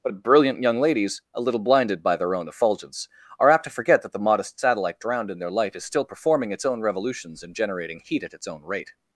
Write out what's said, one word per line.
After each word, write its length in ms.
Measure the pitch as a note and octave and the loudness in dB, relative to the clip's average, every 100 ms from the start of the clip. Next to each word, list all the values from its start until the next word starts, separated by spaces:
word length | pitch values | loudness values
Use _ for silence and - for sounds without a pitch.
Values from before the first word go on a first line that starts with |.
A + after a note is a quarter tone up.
But 200 | B2+ G2 | -8 -6
brilliant 380 | A2+ C#3+ C3+ B2 | 6 6 6 2
young 180 | B2 A#2 | 0 2
ladies, 420 | D3+ B2+ G2 - _ | 2 2 -2 -4 _
a 80 | - | -4
little 180 | B2 A#2 | -2 -2
blinded 420 | G#2 C3+ A#2 F2+ | 4 4 4 0
by 140 | F#2 | 0
their 180 | E2+ F2+ | 0 0
own 140 | F#2 D#2+ | -2 -6
effulgence, 600 | - A2+ G2 - - - _ - - | 0 0 0 -6 -14 -16 _ -20 2
are 100 | C#3 | 4
apt 140 | D#3+ | 4
to 40 | C#3 | 2
forget 320 | - A#2 D3 | -6 2 2
that 100 | G#2 | 2
the 80 | G2+ | -2
modest 400 | G#2 G#2+ G2 - | 2 2 0 -2
satellite 400 | C3 A2 F2+ - | 0 2 -2 -4
drowned 300 | A2+ B2 G#2 | -4 -4 -4
in 100 | F2 | -6
their 120 | F2 | -4
light 240 | G2+ G2+ | -2 -2
is 80 | F2+ | -6
still 220 | - D3 | -4 -4
performing 460 | C3 - D#3+ D#3 A2+ | -4 -4 0 0 0
its 140 | F#2+ | -4
own 160 | C3+ A#2+ | -4 -2
revolutions 640 | A2 F#2+ A2+ B2+ E2 D#2+ | -2 -2 -6 -8 -14 -16
and 120 | E2+ | -14
generating 460 | E2+ G#2 F#2 D#2+ E2 | -6 -4 -4 -8 -12
heat 200 | - D3 | -6 -6
at 100 | E2+ | -6
its 140 | E2+ - | -12 -12
own 160 | D#2+ | -12
rate. 300 | D2+ G2 - _ _ | -8 -10 -10 _ _